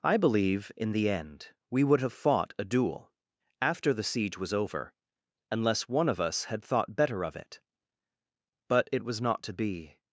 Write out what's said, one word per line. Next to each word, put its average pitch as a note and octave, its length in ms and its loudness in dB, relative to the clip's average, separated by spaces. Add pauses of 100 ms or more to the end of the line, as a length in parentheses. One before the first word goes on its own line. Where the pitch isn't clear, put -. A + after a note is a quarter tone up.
I F3 140 2
believe G#2 580 2
in A2 180 -4
the G#2 180 2
end D#2 380 -6 (200)
we C3 140 2
would C#3 180 4
have B2+ 120 -4
fought A#2+ 440 2
a G2+ 80 -4
duel, G2+ 460 0 (500)
after D3 320 0
the G#2+ 160 -2
siege G#2 280 -2
was F2+ 140 -4
over, G2 440 -2 (560)
unless A2+ 360 0
one D3+ 220 0
of F#2 100 -2
us E2+ 260 -2
had A2 180 -8
thought A#2 320 -2
better B2 280 0
of E2 120 -6
it. - 260 -16 (1040)
But B2 240 2
it A#2 140 -2
was A2+ 160 -4
not A#2+ 240 -2
to G#2+ 100 -10
be. F2+ 460 -6 (140)